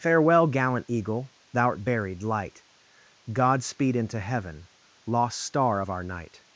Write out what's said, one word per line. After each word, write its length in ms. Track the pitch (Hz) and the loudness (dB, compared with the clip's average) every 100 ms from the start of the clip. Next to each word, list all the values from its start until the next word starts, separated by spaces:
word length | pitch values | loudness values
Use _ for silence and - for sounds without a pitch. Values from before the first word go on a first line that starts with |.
Farewell, 460 | 170 165 156 170 165 | 4 4 6 6 4
gallant 400 | 131 127 123 - | 2 0 -2 -2
eagle! 440 | 117 104 113 135 _ _ | -4 -2 -6 -6 _ _
thou'rt 320 | 120 123 95 | 2 2 0
buried 400 | 104 117 98 90 | -2 -2 -2 -6
light! 400 | 107 110 92 - _ _ _ _ _ _ - | -4 -4 -4 -12 _ _ _ _ _ _ -6
God 280 | 110 127 131 | 0 2 2
speed 360 | - - 135 120 | -2 -2 0 0
into 240 | 113 113 | -2 -4
Heaven, 480 | 98 123 92 76 85 _ _ _ | -4 -4 -6 -14 -18 _ _ _
lost 340 | - 120 120 - | -2 0 0 -4
star 420 | - 147 127 101 | -4 0 2 0
of 100 | 95 | -2
our 140 | 90 | -6
night! 400 | 90 90 80 - _ | -6 -10 -12 -20 _